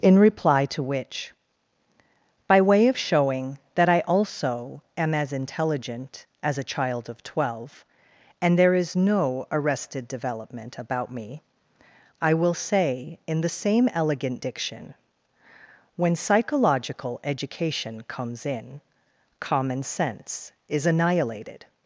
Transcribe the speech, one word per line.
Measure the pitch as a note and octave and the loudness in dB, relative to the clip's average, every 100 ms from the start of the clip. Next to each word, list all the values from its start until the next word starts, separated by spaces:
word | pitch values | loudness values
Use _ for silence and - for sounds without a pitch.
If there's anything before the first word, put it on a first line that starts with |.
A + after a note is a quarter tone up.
In | F#3+ F#3+ | 8 8
reply | G#3+ G#3+ E3+ C#3 | 8 6 4 4
to | C#3 - | 2 -2
which, | C3+ C#3 - - - _ _ _ _ _ _ _ _ _ _ _ _ | -4 -4 -6 -12 -14 _ _ _ _ _ _ _ _ _ _ _ _
by | G3 | 4
way | F#3+ G3+ A#3+ | 6 6 4
of | B3+ | 2
showing | - D#3 C#3 C3 C3 C#3 _ | 0 2 2 0 -6 -10 _
that | - F3 | 0 4
I | F3 - | 2 2
also | F#3 G#3+ - C#3 A#2+ B2 C#3 _ - | 0 0 -2 -4 -4 -8 -14 _ -4
am | D#3+ | -2
as | D3+ C#3+ | 0 -2
intelligent | C#3 C3+ - D#3+ D3 B2 A#2+ C3 - - _ | -4 -6 -2 -2 -2 -4 -10 -12 -16 -20 _
as | D#3 C#3 | -4 -2
a | |
child | C3 - C3 B2 A#2 | -6 -4 -2 -4 -8
of | A2+ | -14
twelve, | - - C3+ A#2 A#2 - _ _ _ _ _ _ | -6 -2 -2 -4 -14 -18 _ _ _ _ _ _
and | F3 F3 | 2 4
there | F3+ | 6
is | F3+ E3+ F3+ | 4 0 2
no | F#3+ G#3 C#3+ B2+ - | 2 2 0 -2 -4
arrested | D3+ D3 C3+ - C3+ A#2+ | -2 0 -4 -6 -10 -8
development | B2 B2+ A2+ A2 A#2+ A2+ - | -6 -6 -6 -10 -12 -12 -12
about | A#2+ B2+ B2 | -6 -4 -4
me, | B2 G#2+ D3 _ _ _ _ _ _ _ _ | -8 -10 -14 _ _ _ _ _ _ _ _
I | D#3 | 2
will | E3 F3 | 4 2
say | E3+ - G3+ D#3+ B2+ D3 E3 - | 0 0 2 2 -2 -8 -14 -4
in | D#3+ | -2
the | E3+ | -2
same | - G#3 A3 B3 | -2 0 2 2
elegant | E3+ D#3 C#3 C3 B2 | 2 0 0 -2 -4
diction, | C3 - - A#2 - - _ _ _ _ _ - - - _ | -8 -6 -10 -10 -16 -20 _ _ _ _ _ -20 -20 -20 _
'When | - F3 | -2 0
psychological | E3+ - G#3 A#3+ D4 G#3 C3 - - B2+ A#2 | 0 2 2 2 2 2 2 -2 -8 -8 -6
education | D3 C3+ C3+ - E3 - A#2 A2 | -6 -6 -8 -4 -4 -4 -8 -12
comes | - - A#2+ A#2+ | -12 -8 -8 -6
in, | - A#2+ A#2 C#3+ _ _ _ _ _ _ | -6 -8 -10 -18 _ _ _ _ _ _
common | - C#3+ C3 C3 | -2 0 0 -2
sense | C3+ - D3 G2+ - - - _ _ | -6 -4 -4 -4 -12 -14 -14 _ _
is | D3 | -2
annihilated.' | D#3 E3 E3+ F3+ B2 G#2+ A2 - - _ | 2 2 2 2 0 -4 -12 -16 -20 _